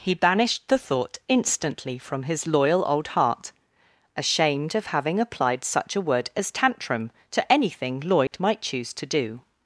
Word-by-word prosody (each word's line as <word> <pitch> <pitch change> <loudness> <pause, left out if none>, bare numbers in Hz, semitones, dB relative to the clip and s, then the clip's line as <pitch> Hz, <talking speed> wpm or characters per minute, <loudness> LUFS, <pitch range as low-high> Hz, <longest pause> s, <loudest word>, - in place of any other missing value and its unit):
He 185 -2 +1
banished 185 +7 +3
the 265 0 +4
thought 130 - -3
instantly 155 - 0
from 135 +1 -7
his 165 +2 -3
loyal 160 +4 +4
old 145 +1 0
heart, - - 0 0.7
ashamed 150 -1 +2
of 220 -2 -2
having 155 +6 0
applied 130 - 0
such - - -1
a 200 - +1
word 125 -9 0
as 205 -1 -1
tantrum 130 - 0 0.2
to - - 0
anything 145 - +2
Lloyd 160 -2 +1
might 205 +3 0
choose 120 -2 -4
to - - -7
do. 125 -5 -2
155 Hz, 160 wpm, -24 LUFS, 130-195 Hz, 0.7 s, the